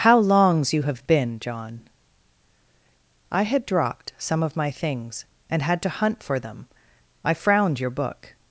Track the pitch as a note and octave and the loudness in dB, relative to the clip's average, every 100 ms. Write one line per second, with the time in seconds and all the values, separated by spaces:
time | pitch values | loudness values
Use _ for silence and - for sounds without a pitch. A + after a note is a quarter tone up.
0 | A3+ A#3+ G3 G3 F#3+ D#3+ C#3 D#3 C#3+ C3 | 6 6 6 6 6 4 0 0 -2 -6
1 | - D#3+ A#2+ A2+ A#2+ A#2 A2+ A#2 - _ | 2 2 2 -6 -8 -8 -10 -14 -18 _
2 | _ _ _ _ _ _ _ _ _ _ | _ _ _ _ _ _ _ _ _ _
3 | _ _ _ F#3 G#3 C4+ - F#3 B2 - | _ _ _ -2 0 0 0 0 0 -4
4 | - _ - D#3+ D#3 D#3+ D3 - D#3+ B2+ | -16 _ -4 -2 -2 -2 -4 -4 -6 -4
5 | A#2 - - _ _ D#3+ C#3+ F3 F#3 - | -8 -14 -18 _ _ -4 -2 -2 -4 -2
6 | G#3+ - - C3+ A2+ G#2+ - _ _ _ | -4 -4 -6 -6 -6 -16 -20 _ _ _
7 | _ _ - E3 - G3+ G3 B2+ B2+ C3+ | _ _ -4 -2 2 2 2 -2 -4 -4
8 | C3+ - - _ _ | -6 -8 -20 _ _